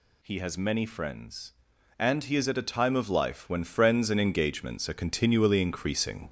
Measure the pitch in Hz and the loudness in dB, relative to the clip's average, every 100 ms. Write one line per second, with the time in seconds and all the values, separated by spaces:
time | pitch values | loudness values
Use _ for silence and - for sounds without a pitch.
0 | _ _ - 95 90 85 101 113 113 - | _ _ -8 -6 -4 -2 -2 0 -2 -4
1 | 76 58 58 - - _ _ _ _ - | -6 -8 -14 -16 -18 _ _ _ _ -2
2 | 117 147 127 143 131 127 117 117 127 131 | 0 0 0 0 0 -2 -4 0 2 2
3 | 104 85 65 - - 87 85 - 113 117 | 2 2 2 -4 -6 -4 -2 4 4 4
4 | 110 104 101 87 76 - 60 58 - - | 2 2 2 2 0 -2 -10 -8 -8 -4
5 | 85 - 117 117 107 101 90 - 78 71 | -4 0 2 4 6 4 2 -2 -4 -2
6 | - 50 - | -4 -6 -12